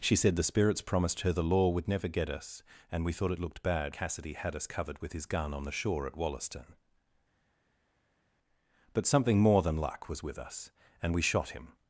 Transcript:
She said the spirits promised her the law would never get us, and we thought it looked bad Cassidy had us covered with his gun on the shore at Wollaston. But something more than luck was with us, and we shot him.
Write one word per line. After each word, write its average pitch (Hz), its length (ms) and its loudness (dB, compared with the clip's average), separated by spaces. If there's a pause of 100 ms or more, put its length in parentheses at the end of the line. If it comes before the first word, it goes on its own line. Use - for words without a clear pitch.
She - 140 4
said 90 200 4
the 85 80 2
spirits 104 380 2
promised 90 400 0
her 92 100 2
the 82 120 0
law 92 260 4
would 87 180 -2
never 98 200 -2
get 82 220 -2
us, - 340 -10 (280)
and 82 140 -2
we 85 80 0
thought 90 180 0
it 87 80 -4
looked 85 220 -6
bad 80 340 -2
Cassidy - 420 -8
had 76 240 -6
us 76 100 -6
covered 76 360 -6
with 80 100 -8
his 80 140 -6
gun 78 280 -2
on 69 100 -6
the 71 80 -6
shore 76 360 -2
at 67 80 -10
Wollaston. 71 580 -6 (2250)
But 107 120 2
something 120 340 6
more 104 220 8
than 82 140 0
luck - 320 -4
was 76 160 -6
with 71 140 -8
us, - 340 -12 (300)
and 85 120 0
we 85 80 2
shot - 280 0
him. - 260 -14 (140)